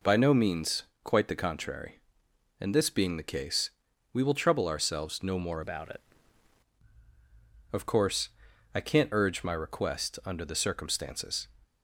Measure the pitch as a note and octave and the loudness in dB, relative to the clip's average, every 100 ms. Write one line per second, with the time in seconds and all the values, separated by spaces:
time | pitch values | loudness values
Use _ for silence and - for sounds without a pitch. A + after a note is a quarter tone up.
0 | G2+ G#2+ C3+ C3 G#2+ E2+ D#2 - - _ | 6 6 6 6 4 2 -2 -6 -8 _
1 | - A2 G2+ F2+ F2+ D#2 - C#2 - - | 2 2 2 -2 -2 -4 -8 -8 -10 -16
2 | _ _ _ _ _ _ F#2+ C3 D3+ - | _ _ _ _ _ _ 0 2 2 2
3 | F#2 E2 - D2 C2+ - - _ _ _ | 0 0 -4 -6 -2 -2 -4 _ _ _
4 | _ A#2+ C3+ C#3+ E3+ D3+ F2 D2+ - D#2+ | _ -2 0 2 2 2 0 0 -2 -2
5 | D#2 - F#2+ F#2 F2 E2 D#2+ D#2+ D#2+ - | -6 -6 -2 -2 -2 -4 -6 -8 -8 -14
6 | _ _ _ _ _ _ _ _ - - | _ _ _ _ _ _ _ _ -20 -20
7 | - - _ - - - _ G2+ - A2+ | -20 -20 _ -20 -20 -20 _ -6 2 2
8 | G2 - - _ - _ _ G2+ - D3+ | 4 0 -4 _ -20 _ _ -6 2 2
9 | C#3+ G#2+ G2 F2 F#2 E2 D#2+ - F#2+ D2 | 4 2 2 0 -4 -4 -6 -4 -4 -2
10 | - - G2 F2 E2 - G2+ - D2+ - | -6 -8 -8 -6 -4 -2 -2 -4 -4 -6
11 | C2+ - - - - - _ _ | -6 -8 -6 -8 -8 -20 _ _